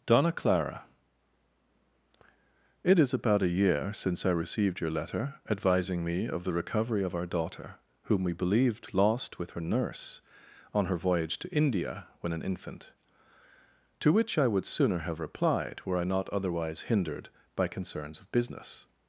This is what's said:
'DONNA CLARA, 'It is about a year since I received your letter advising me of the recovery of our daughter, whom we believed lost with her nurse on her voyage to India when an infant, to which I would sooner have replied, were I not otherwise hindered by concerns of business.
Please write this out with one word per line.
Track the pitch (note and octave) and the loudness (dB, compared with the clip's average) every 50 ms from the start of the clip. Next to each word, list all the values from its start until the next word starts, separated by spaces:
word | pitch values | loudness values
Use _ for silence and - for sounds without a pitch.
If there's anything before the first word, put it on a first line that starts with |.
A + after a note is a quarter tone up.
| _ | _
'DONNA | - A#2 C3 D3+ E3+ | 4 4 4 4 2
CLARA, | D#3+ - - A#2+ F#2+ F2 D2+ C#2 C#2+ - - _ _ _ _ _ _ _ _ _ _ _ _ _ _ _ _ _ _ _ _ _ _ _ _ _ _ _ - _ _ _ _ _ _ _ _ _ _ _ - | -2 0 2 2 2 2 2 -2 -6 -10 -16 _ _ _ _ _ _ _ _ _ _ _ _ _ _ _ _ _ _ _ _ _ _ _ _ _ _ _ -20 _ _ _ _ _ _ _ _ _ _ _ 2
'It | E3+ G3 | 4 6
is | F3+ D3 B2 - | 6 6 4 2
about | A2+ - A#2 G#2 G2+ F#2+ | 0 2 4 4 4 4
a | F2+ F2 | 2 4
year | F#2 G2+ F#2+ D#2 C#2+ C#2+ G2 G#2 | 4 4 4 4 4 0 -4 -6
since | - - F#2 F2 - - | -2 -2 -2 -2 2 0
I | F#2+ | 2
received | F2 E2+ D#2+ - - A2+ G#2 G2 F2+ - | 2 2 0 -2 0 2 2 2 0 0
your | F2+ D#2+ | -4 -2
letter | D#2+ D#2 D#2+ - - F#2 A#2+ C#3 - - _ | -2 -2 -4 -2 -4 -4 -4 -4 -8 -12 _
advising | - G#2+ - - F#2+ F2+ F#2 F#2 F#2+ F2+ F2 E2+ | -4 -4 2 4 4 4 4 2 0 -2 -2 -2
me | E2+ E2+ F2+ G#2+ | -2 0 -2 -2
of | B2 - F2 F2+ | -2 -4 -4 -2
the | F#2 E2 | -2 -2
recovery | F2 - - - A2 A2 B2 A#2 G2+ F#2+ | -2 -2 -2 -2 -2 0 0 0 0 0
of | F2+ F#2 | 0 -2
our | F2 F2+ | -4 -4
daughter, | F2 - E2+ D#2+ - - - D2 F2+ F#2+ _ _ _ _ _ _ | -2 -2 -2 -2 -2 -6 -12 -14 -14 -16 _ _ _ _ _ _
whom | - A2 F#2+ F#2 | 0 0 2 2
we | F2+ F2 | 0 0
believed | E2 F#2 F2+ G2 A#2 C3 B2+ A2 - - - - | 0 0 2 4 4 4 2 0 -2 -12 -2 2
lost | F#2 G2+ G#2+ A2+ B2 - - - | 4 4 4 2 0 -4 -10 -8
with | - E2+ - | -8 -8 -8
her | - F2 | -6 -6
nurse | E2 E2 G2+ B2+ A#2 C2+ - - - - - - _ _ - - - - - - - _ - | -4 -2 0 0 -2 -2 -6 -8 -8 -10 -10 -12 _ _ -20 -20 -20 -20 -20 -20 -20 _ -2
on | G#2+ F#2+ | 0 0
her | F2+ F#2+ | 2 -2
voyage | E2 F2 F#2 F2+ E2+ E2 D#2+ - - | 0 2 0 2 2 0 -2 -6 -8
to | - - - | -8 -4 0
India | D3+ D#3 C#3+ A2+ F2+ D2+ B1 F#2 G#2 - - _ _ | 0 0 2 0 0 -2 -4 -6 -10 -14 -18 _ _
when | - F2 E2 | -4 -4 -4
an | E2 | -2
infant, | - F#2+ F#2 - - D#2 - - - - _ _ _ _ _ _ _ _ _ _ - _ _ _ _ _ _ _ _ _ _ _ | -4 -4 -6 -6 -8 -12 -12 -12 -16 -20 _ _ _ _ _ _ _ _ _ _ -20 _ _ _ _ _ _ _ _ _ _ _
to | - D3 | 2 4
which | E3+ G#3+ A3+ - - D#3+ | 4 4 2 0 0 2
I | C#3 | 2
would | A#2+ G#2 F#2+ F2 | 2 2 0 0
sooner | - - - D3 A2+ F#2 E2+ | -2 0 2 2 2 2 0
have | D#2 F2+ E2 D#2 | -2 -4 -4 -4
replied, | D#2+ D2 - - E3+ E3+ C3+ F#2 D2+ A#1 - - - | -6 -8 -4 -2 0 0 2 0 -2 -6 -8 -10 -6
were | G2 F#2 | -2 -2
I | F2+ F2 | 0 0
not | F#2 F#2+ F#2+ F#2+ - | 0 0 -2 -2 -2
otherwise | - G2+ F#2+ F#2 E2+ E2+ E2 D#2+ D#2+ - - - | -4 -2 -2 -2 -2 -2 -2 -4 -6 -8 -2 0
hindered | A#2+ G#2 F2 D#2+ D2 - - - _ _ _ _ _ | 2 2 2 0 -6 -8 -10 -14 _ _ _ _ _
by | - F#2 | -2 -2
concerns | F2 - G2 F2+ - - D#2+ D2 D2 D2+ - | -2 -2 -6 -8 -6 -6 -8 -8 -8 -12 -16
of | - _ | -16 _
business. | - A#2+ B2 B2 - - - - - - - _ _ _ _ | 0 0 0 0 -8 -12 -12 -12 -14 -14 -20 _ _ _ _